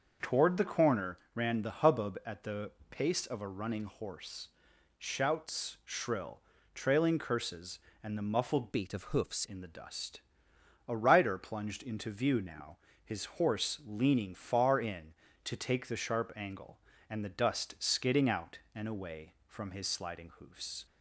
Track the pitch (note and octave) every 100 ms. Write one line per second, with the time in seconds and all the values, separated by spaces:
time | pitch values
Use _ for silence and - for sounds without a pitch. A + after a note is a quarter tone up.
0 | _ _ - B2+ E3+ F3+ G3+ - D#3 A#2
1 | F#2 F2 _ A#2 A#2 A#2 G#2 - D#3 B2
2 | G#2 F#2 - G#2+ A2 G#2 G#2 _ - -
3 | D3 F3 - A2+ G2+ F#2+ A2+ G#2+ G#2 -
4 | G#2 E2+ - - - _ _ _ _ _
5 | - - C3+ D#3+ - - - - - -
6 | - G#2+ D#2 - _ _ _ - - C#3+
7 | E3 D#3+ - A#2+ - E2+ F2+ - - _
8 | A2 G#2+ G#2 A2 C3 D3 A#2 A#2+ F#2+ G2
9 | - C#3+ F#2 - - F#2+ F2+ D#2+ - -
10 | - - _ _ _ _ - _ - A#2
11 | A#2 F3 B2+ F#2 - G#2+ G#2 G2 C3 A2
12 | A2+ G2+ C3+ B2 F2+ D#2 D2 D#2+ _ _
13 | - G#2+ - - E3 G#2+ - - C#3 G#2
14 | C3 C3 G2 F2+ - A#2+ B2+ C3+ A2+ F2+
15 | D#2 - - _ - A#2+ - B2+ - A2+
16 | - A2+ A2+ - G2+ G2+ - - _ -
17 | _ G#2+ G#2 F2+ A#2 - - - - -
18 | B2+ C#3 C3+ F#2 - - _ A2 A2 G#2+
19 | F2+ D#2+ D#2+ _ _ - G2+ F#2 F#2+ -
20 | F2+ E2+ E2 - - - - - - _